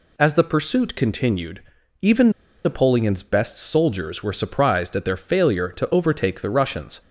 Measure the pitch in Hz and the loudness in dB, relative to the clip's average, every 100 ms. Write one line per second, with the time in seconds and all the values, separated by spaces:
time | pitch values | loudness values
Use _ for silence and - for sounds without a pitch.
0 | _ - 151 151 - 151 - 254 240 - | _ 0 2 2 2 0 0 0 -2 -2
1 | 113 - 127 92 82 87 - _ _ _ | -2 0 -2 -2 -6 -12 -20 _ _ _
2 | 196 226 240 - _ _ 165 - 131 123 | 2 6 4 2 _ _ -4 2 2 4
3 | 110 95 - 101 117 - - 156 160 95 | 0 -2 0 -2 -2 -6 -2 2 2 -2
4 | 80 87 107 - 101 - 139 90 90 - | -8 -6 -6 -4 -6 0 0 0 -2 -4
5 | 92 92 - 185 165 92 90 - - 180 | -4 -6 -2 0 2 0 -4 -4 0 2
6 | 165 - 95 - 101 123 135 - 71 - | 0 0 -2 -2 -2 -2 -2 -6 -10 -16
7 | _ | _